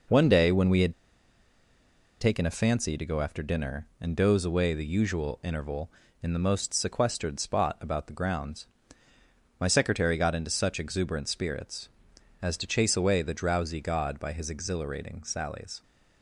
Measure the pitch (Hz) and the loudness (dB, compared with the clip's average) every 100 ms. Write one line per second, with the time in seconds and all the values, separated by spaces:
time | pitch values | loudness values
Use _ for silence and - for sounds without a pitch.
0 | - 127 156 90 85 92 92 92 90 - | 4 6 8 8 8 6 6 6 4 0
1 | _ _ _ _ _ _ _ _ _ _ | _ _ _ _ _ _ _ _ _ _
2 | _ _ 113 107 85 - 113 120 - 76 | _ _ 0 2 -2 2 2 2 0 -4
3 | 80 78 73 - 76 85 69 69 - _ | -2 -2 -2 -4 -2 -2 -2 -6 -10 _
4 | 85 80 98 101 87 87 87 78 76 92 | -4 2 4 4 2 2 2 0 -2 0
5 | 107 90 73 62 87 80 73 73 80 _ | 0 0 -4 -4 -4 -4 -4 -6 -8 _
6 | _ _ 85 85 92 98 - - - - | _ _ -2 0 2 0 -2 -4 -4 0
7 | 120 - 82 71 - 101 87 - 80 78 | -2 0 -6 -6 -2 0 0 -2 -4 -6
8 | - 76 92 85 71 76 - _ _ - | -6 -6 -2 -2 -6 -12 -16 _ _ -20
9 | _ _ _ _ _ _ 92 139 127 104 | _ _ _ _ _ _ 2 2 2 2
10 | 85 82 85 82 80 - 98 - 78 90 | 2 2 0 0 -4 -2 -2 -4 -6 -4
11 | 87 80 69 - 90 71 - - - _ | -2 -4 -6 -6 -4 -6 -10 -14 -16 _
12 | _ - _ _ 90 87 - - 110 92 | _ -20 _ _ -6 -6 -2 0 2 2
13 | 92 95 78 80 87 87 82 82 78 80 | 2 2 0 -2 0 0 -2 -4 -2 -2
14 | 73 71 76 78 78 76 98 87 71 71 | -2 -6 -8 -8 -8 -8 -6 -4 -4 -8
15 | - - - - 73 71 - - _ _ | -8 -12 -10 -8 -8 -10 -14 -18 _ _
16 | _ _ | _ _